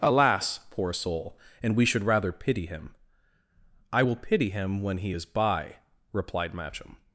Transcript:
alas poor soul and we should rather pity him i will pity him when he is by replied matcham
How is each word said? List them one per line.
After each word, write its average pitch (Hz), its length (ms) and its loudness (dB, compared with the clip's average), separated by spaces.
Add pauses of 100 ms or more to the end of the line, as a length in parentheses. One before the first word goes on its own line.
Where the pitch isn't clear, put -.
alas 127 580 4 (100)
poor 90 240 -2
soul 82 460 -6 (240)
and 113 140 2
we 120 80 6
should 113 200 2
rather 101 280 2
pity 107 340 -4
him 80 300 -14 (960)
i 120 100 4
will 123 160 4
pity 143 340 0
him 98 320 -2
when 95 160 -2
he 95 140 -4
is 85 160 -4
by 98 500 0 (360)
replied 87 400 -2
matcham - 440 -10 (180)